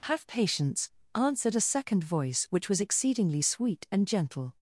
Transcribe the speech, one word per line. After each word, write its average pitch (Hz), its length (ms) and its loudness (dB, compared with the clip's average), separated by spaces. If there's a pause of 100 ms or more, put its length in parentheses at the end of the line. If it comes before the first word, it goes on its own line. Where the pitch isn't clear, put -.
"Have 311 220 -2
patience," 165 640 0 (240)
answered 247 400 0
a 226 60 4
second 208 420 0
voice 151 480 -2
which 180 180 0
was 190 100 2
exceedingly 202 600 0
sweet 214 520 -2
and 196 160 2
gentle. 139 500 -2 (200)